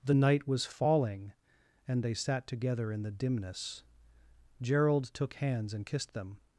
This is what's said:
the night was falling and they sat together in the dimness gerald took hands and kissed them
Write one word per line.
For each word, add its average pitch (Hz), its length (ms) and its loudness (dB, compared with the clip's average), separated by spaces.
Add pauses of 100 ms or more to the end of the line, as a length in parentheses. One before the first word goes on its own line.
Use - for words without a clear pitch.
the 139 120 4
night 139 340 6
was 131 180 -2
falling 113 680 0 (540)
and 123 160 2
they 117 100 0
sat 131 320 -2
together 120 460 -2
in 107 100 -4
the 107 100 -6
dimness 101 720 -4 (760)
gerald 143 520 2
took - 200 -4
hands 113 400 -2
and 107 120 -6
kissed - 280 -6
them 101 240 -8 (200)